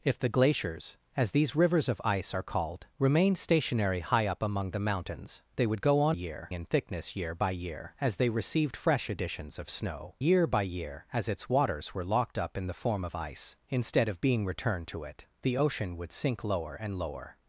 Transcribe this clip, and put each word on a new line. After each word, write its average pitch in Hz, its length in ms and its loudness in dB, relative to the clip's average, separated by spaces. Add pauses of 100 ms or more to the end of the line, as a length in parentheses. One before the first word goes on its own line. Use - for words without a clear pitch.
If 135 140 2
the 123 120 0
glaciers, 127 680 0 (180)
as 117 160 2
these 147 240 2
rivers 165 320 4
of 120 160 0
ice 101 300 0
are 95 80 0
called, 85 460 -2 (100)
remained 165 400 6
stationary 110 640 2
high 110 260 2
up 95 160 0
among 98 300 0
the 104 80 -2
mountains, 92 640 -4 (140)
they 123 100 2
would 104 140 0
go 143 180 4
on 151 180 2
year 87 420 -4
in 85 140 -4
thickness - 500 -2
year 85 180 -2
by 95 180 0
year, 87 460 -8
as 127 180 0
they 127 120 2
received 123 480 0
fresh - 320 0
additions 82 500 -6
of 78 120 -10
snow, - 500 -4
year 175 260 4
by 117 180 0
year, 85 500 -6
as 113 160 0
its - 200 -4
waters 117 460 0
were 90 100 -2
locked 110 320 0
up 85 200 -4
in 92 100 -4
the 95 60 -4
form 104 320 -2
of 85 100 -8
ice, 78 400 -6 (140)
instead 123 400 2
of 95 100 -6
being 120 260 2
returned 90 440 -2
to 76 160 -8
it, - 200 -14 (160)
the 123 160 0
ocean 120 380 0
would 85 160 -6
sink - 320 -2
lower 85 320 -2
and 101 240 -6
lower. 69 380 -6 (120)